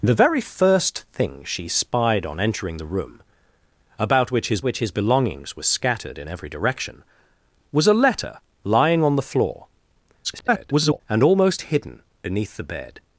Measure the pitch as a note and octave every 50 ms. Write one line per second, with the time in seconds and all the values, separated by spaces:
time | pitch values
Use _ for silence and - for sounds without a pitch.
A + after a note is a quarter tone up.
0 | - - A#2+ A2 A#3 E4 E4 C#4 - - - - F#3 F#3+ F#3+ F#3 - - _ -
1 | - _ _ - B2+ D2+ C2+ C#2 D2 - - - E2+ E2+ - - - _ - A#2+
2 | A#2 A#2 A2 G2+ E2 D#2 D2 E2 G2+ A2+ G#2 - - F2 E2 D#2+ D#2+ D2+ F2+ G2
3 | D2+ B1 A#1+ - _ _ _ _ _ _ _ _ _ _ _ _ _ _ _ -
4 | G#2+ G2+ C3+ C3 B2+ - B2+ A#2 - - A2 G2+ C3 C3 A#2 - B2 G#2 - G#2
5 | G2+ A2 B2 C3+ C3 G2+ C#2 C#2 C#2+ - - D#2+ - - - - - B2+ A#2 A2
6 | - C2 C2 D2 D2 D#2 F2 E2+ - D2 D2+ D2+ F#2 B2 C3 - - - B1 B1+
7 | _ _ _ _ _ _ _ _ _ _ _ _ _ _ - D3 D#3 G#3 G#3 A3
8 | C4 C4+ G3+ - - A1 G#1+ - _ _ _ _ _ G2 G#2+ A#2 C#3+ D#3+ E3+ E3
9 | D#3+ D3 C#3+ C#3 - - - C3+ G#2+ D#2+ - - - _ _ _ _ _ _ _
10 | _ _ _ _ _ - - - - - A#3 - - - C3+ D3+ D3+ D3+ D3 -
11 | _ - G#2+ A2 B2 D#3+ F#3+ F#3+ F#3+ F#3+ F3+ - - - D#3 D3 - C2 A#1+ -
12 | _ _ _ _ - F#2 F#2 G#2 G#2+ - - - E2 D2 F2 D2 C2 A#1 _ -
13 | _ _ _